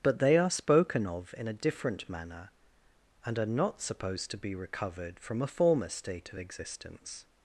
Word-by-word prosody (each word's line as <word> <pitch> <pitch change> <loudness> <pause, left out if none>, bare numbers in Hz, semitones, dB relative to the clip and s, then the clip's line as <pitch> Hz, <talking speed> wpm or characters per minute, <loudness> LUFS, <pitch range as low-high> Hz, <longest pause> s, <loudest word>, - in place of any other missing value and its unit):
But 135 - +4
they 140 +4 +8
are 175 +2 +5
spoken 150 - +5
of 90 -1 -8
in 115 - -6
a 110 - -3
different 135 +1 -2
manner, 85 -1 -11 0.8
and 120 -1 -4
are 110 -1 0
not 115 - 0
supposed 95 -1 -4
to 110 - -5
be 100 -2 -7
recovered 90 -1 -7
from 115 +1 -5
a 140 - 0
former 155 -2 +4
state 90 -3 -8
of 95 - -10
existence. 90 0 -11
110 Hz, 175 wpm, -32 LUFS, 90-135 Hz, 0.8 s, they